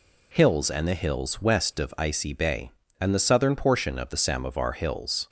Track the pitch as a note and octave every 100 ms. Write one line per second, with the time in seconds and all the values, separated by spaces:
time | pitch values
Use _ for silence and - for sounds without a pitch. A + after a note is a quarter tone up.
0 | _ _ _ - D3+ D#2 C#2+ C#2+ E2 F2+
1 | D#2+ C2 C2+ - G#2+ G#2+ - - C#2+ -
2 | D#2 D#2 D2+ C#2 D#2+ B1+ A#1+ _ _ _
3 | F#2+ G2 - B2 C3+ C#3 C#3 B2 - B1+
4 | B1 - - C2 C2 C2+ A#1+ - D#2+ -
5 | - - -